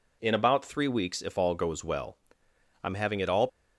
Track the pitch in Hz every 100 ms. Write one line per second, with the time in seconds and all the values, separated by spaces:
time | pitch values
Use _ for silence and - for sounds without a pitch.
0 | _ _ 113 110 120 135 - - 143 120
1 | 90 - 95 - 90 85 85 78 80 76
2 | 57 - _ _ _ _ _ _ 92 95
3 | 104 104 92 95 127 _ _